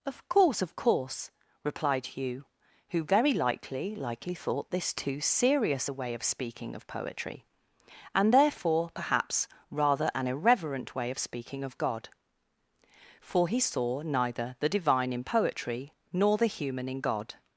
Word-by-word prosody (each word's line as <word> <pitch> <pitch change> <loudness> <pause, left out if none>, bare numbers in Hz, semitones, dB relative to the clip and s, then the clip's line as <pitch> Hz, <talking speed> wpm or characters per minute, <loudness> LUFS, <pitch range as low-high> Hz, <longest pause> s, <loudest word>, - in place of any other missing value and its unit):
"Of 275 -2 -8
course, 345 - +5
of 175 - -7
course," 130 - 0 0.3
replied 140 -3 -1
Hugh, 130 +1 -4 0.4
who 170 -2 0
very 215 - +4
likely 135 - -2
likely 125 - -5
thought 175 - -4
this 180 -1 0
too 140 +1 -4
serious 220 - +3
a - - -5
way 125 -3 -4
of 120 - -8
speaking 115 - -3
of - - -13
poetry, - - -7 0.7
and 200 +3 +5
therefore, 170 - +4
perhaps, - - +1 0.2
rather 145 -2 +2
an 130 -1 -1
irreverent 150 - +2
way 120 - -2
of 130 - -6
speaking 135 +3 -5
of 135 -2 -8
God; 115 -3 -2 1.1
for 175 -1 +1
he 245 +6 0
saw 125 - 0
neither 125 -4 -1
the 150 - +2
divine 130 -10 +2
in 125 0 -4
poetry, 135 - -1 0.2
nor 205 +3 +4
the 235 - +4
human 135 - -3
in 130 +1 -5
God. 105 0 -2
140 Hz, 150 wpm, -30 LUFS, 125-195 Hz, 1.1 s, course